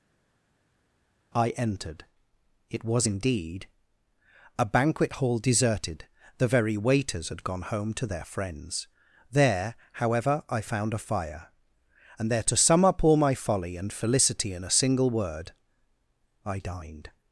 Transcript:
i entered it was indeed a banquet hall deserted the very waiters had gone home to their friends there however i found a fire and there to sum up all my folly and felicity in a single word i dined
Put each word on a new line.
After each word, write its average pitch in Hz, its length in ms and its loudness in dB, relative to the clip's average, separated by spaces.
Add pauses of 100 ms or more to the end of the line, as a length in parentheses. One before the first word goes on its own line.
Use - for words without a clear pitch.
(1300)
i 120 160 4
entered 98 540 -4 (640)
it - 160 -8
was 113 220 2
indeed 98 640 -2 (880)
a 117 80 2
banquet 147 460 2
hall 120 260 0
deserted 110 680 0 (320)
the 127 100 2
very 110 280 2
waiters 113 520 0
had 80 160 -10
gone 92 180 -4
home 107 320 -4
to - 120 -4
their 101 180 -6
friends 82 640 -8 (420)
there 117 460 2 (240)
however 117 480 0
i 117 140 -2
found 107 320 -4
a 110 40 -4
fire 82 540 -6 (640)
and 110 140 -2
there 113 120 0
to - 120 0
sum 165 260 6
up 185 220 4
all 156 140 8
my 143 160 4
folly 90 420 -2
and 95 160 -6
felicity 113 640 0
in 90 100 -10
a 87 140 0
single 131 320 2
word 87 420 -4 (920)
i 98 140 -4
dined 80 500 -12 (220)